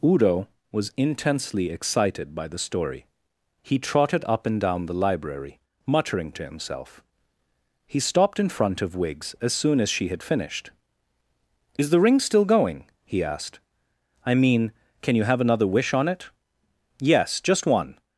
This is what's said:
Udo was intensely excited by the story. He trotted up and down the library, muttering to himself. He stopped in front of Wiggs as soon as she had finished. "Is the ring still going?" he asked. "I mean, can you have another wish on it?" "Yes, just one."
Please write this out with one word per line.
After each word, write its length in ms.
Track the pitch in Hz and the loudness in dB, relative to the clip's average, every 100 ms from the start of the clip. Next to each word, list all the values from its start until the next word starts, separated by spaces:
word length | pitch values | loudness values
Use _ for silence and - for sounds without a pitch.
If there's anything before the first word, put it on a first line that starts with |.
Udo 440 | 147 185 104 87 104 _ _ | 4 4 4 2 -4 _ _
was 200 | 110 101 - | -6 -6 -2
intensely 720 | 139 143 151 143 - 101 87 | -4 -2 -2 -2 -4 -4 -4
excited 640 | 85 - - 101 - 73 | -4 -2 0 0 -2 -10
by 140 | 80 80 | -10 -10
the 100 | 78 | -10
story. 480 | - 92 78 65 _ _ _ _ _ _ | -6 -4 -4 -6 _ _ _ _ _ _
He 160 | - 135 | -4 -4
trotted 480 | - 147 143 175 - | 0 2 2 0 0
up 180 | 113 | -2
and 140 | 117 107 | 0 0
down 280 | 98 90 85 | 0 -2 -4
the 60 | |
library, 680 | 87 98 90 76 69 69 - _ _ | -2 0 0 -4 -10 -12 -16 _ _
muttering 460 | - 151 - 98 78 | -2 -2 0 -4 -6
to 120 | - | -10
himself. 580 | 80 78 - 65 65 - _ _ _ _ _ _ _ _ | -12 -12 -10 -10 -12 -20 _ _ _ _ _ _ _ _
He 140 | _ 143 | _ -4
stopped 400 | - 175 202 - | 0 2 2 2
in 100 | 196 | -4
front 320 | - 104 90 | 0 -2 0
of 140 | 95 | -4
Wiggs 400 | 90 85 73 - - | -2 -4 -4 -14 -6
as 120 | 120 | -4
soon 300 | - 151 143 | 0 0 2
as 80 | 104 | 0
she 200 | - 92 | -2 -4
had 140 | 90 | -6
finished. 480 | - 123 73 - - _ _ _ _ _ _ _ _ _ _ - | -4 -4 -4 -10 -14 _ _ _ _ _ _ _ _ _ _ -4
"Is 140 | 147 | 2
the 100 | 170 | 4
ring 200 | 214 269 | 6 4
still 240 | - 214 | 4 2
going?" 400 | 202 220 107 69 - _ | 4 4 2 -4 -16 _
he 200 | _ 95 | _ -2
asked. 340 | 78 73 - - _ _ _ _ _ _ | -2 -6 -10 -18 _ _ _ _ _ _
"I 100 | 127 | 0
mean, 380 | 127 131 120 113 _ _ _ | 2 4 2 0 _ _ _
can 160 | - 117 | 0 2
you 80 | |
have 160 | 107 127 | 2 2
another 260 | 120 113 101 | 2 2 4
wish 260 | 104 131 | 2 0
on 140 | 135 156 | -2 -2
it?" 220 | 185 - _ _ _ _ _ _ _ | -4 -12 _ _ _ _ _ _ _
"Yes, 400 | 139 143 87 - | 2 2 2 -2
just 260 | - 185 - | 0 0 2
one." 320 | 113 67 - _ | 0 0 -14 _